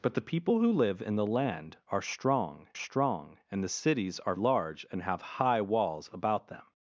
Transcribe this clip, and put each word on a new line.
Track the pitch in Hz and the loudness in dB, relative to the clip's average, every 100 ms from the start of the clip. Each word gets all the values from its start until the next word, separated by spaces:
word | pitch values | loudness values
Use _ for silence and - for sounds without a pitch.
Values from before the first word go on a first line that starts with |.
But | 127 | 0
the | 127 | -2
people | - 165 170 226 | -4 -2 2 2
who | 233 | 4
live | 190 110 95 | 4 2 2
in | 107 | -2
the | 104 104 | 0 2
land | 120 139 82 80 - - | 2 0 -4 -10 -18 -4
are | 98 | -2
strong | - - 131 135 80 73 78 | -2 -2 2 2 0 -8 -16
strong, | - - 135 139 90 76 - _ | -14 -4 0 0 0 -6 -20 _
and | 98 | -2
the | 92 | -2
cities | - 156 143 95 87 | 0 0 2 -2 -2
are | - 92 | -4 0
large | 117 127 80 76 - | 2 2 0 -8 -8
and | 95 | -6
have | 90 90 | -4 -4
high | - - 131 117 | -6 0 2 4
walls | 101 110 98 78 - | 4 2 2 -2 -10
about | 92 107 107 - | -4 0 0 -4
them." | - - _ | -18 -18 _